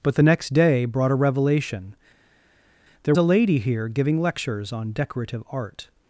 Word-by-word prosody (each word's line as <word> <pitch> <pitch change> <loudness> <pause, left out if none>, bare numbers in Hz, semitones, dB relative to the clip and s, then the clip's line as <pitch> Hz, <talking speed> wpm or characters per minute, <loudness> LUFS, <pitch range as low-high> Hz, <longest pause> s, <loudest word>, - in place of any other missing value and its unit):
But 140 - 0
the 150 - +5
next 155 -3 +3
day 150 -6 +4
brought 130 +3 0
a - - +2
revelation. 135 -7 -1 1.1
There 150 0 +3
a 175 - +5
lady 180 -2 +3
here 115 -2 -3
giving 145 +7 0
lectures 130 -12 -4
on 110 -1 -7
decorative 120 -3 -6
art. 130 -7 -10
135 Hz, 160 wpm, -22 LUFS, 115-150 Hz, 1.1 s, the